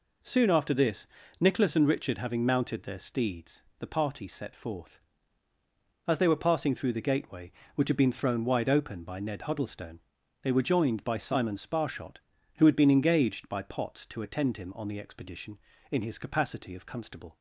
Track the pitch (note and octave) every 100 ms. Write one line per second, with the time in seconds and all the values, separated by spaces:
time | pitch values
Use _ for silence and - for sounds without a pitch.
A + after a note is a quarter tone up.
0 | _ _ - B3+ A3+ D#3+ C#3+ C3 B2+ G2
1 | - - - _ F3 F#3 F#3+ E3 D3 D#3
2 | - A#2+ A#2+ A#2 A#2+ B2+ - A2 - G2
3 | - C3 A2+ F2 - - _ _ B2+ D#3+
4 | D3 C#3 - - - - A#2+ F#2+ - -
5 | _ _ _ _ _ _ _ _ _ _
6 | - D3+ F3 D#3 E3+ D#3+ D3+ B2 B2+ A2
7 | C#3 C3+ - F2+ F2 _ - - C#3+ C#3+
8 | C3 - C3+ A#2+ A#2 B2 A#2 D3 C#3+ F#2+
9 | E2+ F#2 G#2 G2+ - D3 B2+ - E2+ E2
10 | _ _ _ _ C3+ C3 B2+ F3+ D3 A2
11 | - A2+ - C3 A#2 G2+ - D#3+ D3 -
12 | E2 - _ _ _ - D#3 C#3 C#3+ C#3
13 | C#3+ E3+ A#2 - - G2 F#2+ - A2 -
14 | - - G#2 - C#3 G#2+ F#2 G2 G#2 G2+
15 | - - F2+ F2 - G#2 _ _ _ C#3
16 | A2+ - C#3 D#3 D3 - - F2+ - B2
17 | G#2+ F2+ G2+ _